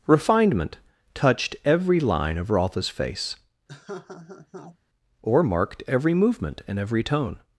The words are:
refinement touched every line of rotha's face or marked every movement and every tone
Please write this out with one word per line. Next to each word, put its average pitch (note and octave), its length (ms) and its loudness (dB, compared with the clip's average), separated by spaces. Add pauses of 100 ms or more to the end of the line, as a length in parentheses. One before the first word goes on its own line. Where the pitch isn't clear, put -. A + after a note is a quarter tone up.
refinement D#3 680 2 (360)
touched - 500 0
every F3 360 2
line D#2+ 380 0
of F2+ 120 -6
rotha's F#2 400 0
face - 460 -8 (1900)
or C3 200 4
marked F#2+ 440 0
every C3 260 0
movement F3+ 540 0
and G2+ 120 -4
every A2 240 -2
tone C#3+ 360 -2 (200)